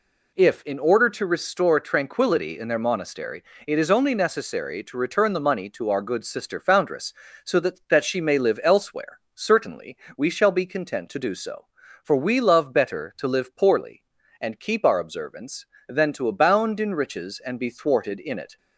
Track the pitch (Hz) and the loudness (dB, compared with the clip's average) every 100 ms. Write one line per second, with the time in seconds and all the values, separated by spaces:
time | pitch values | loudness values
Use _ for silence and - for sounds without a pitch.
0 | _ _ _ - 175 - 147 139 147 208 | _ _ _ 4 4 4 -10 -2 4 4
1 | 233 - 190 170 - - 180 151 - 156 | 4 0 -2 -2 -4 0 2 2 0 -4
2 | 139 - 254 147 80 82 113 113 120 110 | -2 0 2 2 -2 -8 -6 -2 0 -2
3 | 87 - 60 80 _ - - 151 160 214 | -4 -10 -10 -12 _ -16 -4 0 2 2
4 | 285 226 170 - - 92 71 85 - 127 | 2 0 -2 -2 -6 -6 -6 -10 -10 -6
5 | 123 - 214 180 143 120 98 - 107 101 | -2 0 0 0 0 -2 -6 -6 -2 -2
6 | 101 120 - 135 - 90 - 196 156 67 | -2 -6 -6 -10 -8 -4 2 2 2 -8
7 | - - - - - 180 175 - _ 151 | -12 -14 -20 -18 -2 0 0 -8 _ 2
8 | - 185 156 143 120 110 - 202 - - | 4 -4 0 2 2 0 4 2 2 -12
9 | - - _ - - 214 147 73 - - | -12 -18 _ -12 2 2 2 -16 -18 -20
10 | - - 156 - 208 185 185 190 175 - | -20 -2 -2 4 2 2 -4 -8 -6 -6
11 | - 208 190 90 - - _ _ - - | -6 -6 -6 -6 -10 -14 _ _ -20 -20
12 | - 139 160 254 226 165 143 127 127 82 | 0 0 2 2 4 4 4 0 0 -4
13 | 80 - 135 131 127 - 196 139 58 - | -10 -6 -2 -2 -4 2 2 2 -2 -20
14 | _ _ _ _ 117 110 - 220 143 95 | _ _ _ _ -8 -8 -6 2 2 2
15 | 82 82 73 71 123 - - _ - 127 | -2 -8 -10 -12 -14 -14 -16 _ -8 -2
16 | 151 139 120 98 160 208 226 208 214 170 | -2 0 -4 2 4 4 0 -4 -4 -4
17 | 135 95 90 - 127 127 123 - 151 123 | -4 -6 -10 -12 -10 -6 -8 -4 0 0
18 | 101 101 - 104 - - _ | 0 -8 -8 -10 -10 -18 _